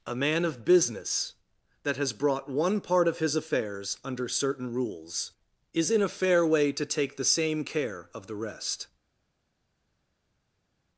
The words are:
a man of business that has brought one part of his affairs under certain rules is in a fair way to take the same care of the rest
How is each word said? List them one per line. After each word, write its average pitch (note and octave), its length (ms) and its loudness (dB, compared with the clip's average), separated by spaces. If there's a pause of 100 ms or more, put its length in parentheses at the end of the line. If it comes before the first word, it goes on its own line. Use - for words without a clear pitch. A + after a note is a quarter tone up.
a B2 80 -4
man D3+ 300 0
of A#2+ 200 -6
business A#2+ 680 2 (480)
that C#3 140 0
has C3+ 140 -2
brought C3+ 380 0
one E3+ 320 2
part F3+ 260 4
of E3+ 120 0
his D3+ 160 0
affairs G#2+ 680 -2
under B2+ 240 -4
certain C3 460 -2
rules G2 580 -4 (440)
is E3 160 0
in D3+ 100 4
a G3 80 2
fair F3 360 4
way D3+ 260 4
to C#3+ 160 -4
take C#3+ 300 -2
the C3 80 -4
same D#3 380 0
care A#2+ 520 -4
of G2+ 140 -12
the A2 80 -8
rest - 540 -8 (2000)